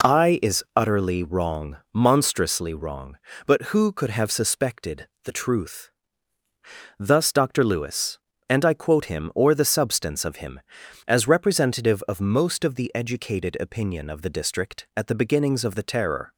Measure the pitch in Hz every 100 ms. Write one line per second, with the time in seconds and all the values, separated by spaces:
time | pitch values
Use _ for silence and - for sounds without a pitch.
0 | 127 151 170 175 107 92 - - 110 104
1 | 92 90 82 90 85 78 76 71 _ 107
2 | 123 139 139 - 85 - 85 78 78 69
3 | 67 69 - - - 139 - 214 214 196
4 | 127 107 107 - 110 - 131 - - 73
5 | - _ - - - 120 82 - - _
6 | _ _ _ _ _ _ - - - _
7 | 101 147 156 143 135 - 120 87 73 -
8 | - - _ _ - 131 165 156 - 156
9 | - 80 78 - 139 147 143 - 131 -
10 | 85 73 82 - 69 65 _ - - -
11 | - 120 120 170 196 180 131 120 113 101
12 | - 101 101 117 170 - 160 127 123 117
13 | 120 123 - 98 87 - 90 - 104 85
14 | 73 76 82 76 - - 92 - - -
15 | - 110 117 147 143 131 113 98 - 123
16 | 92 69 65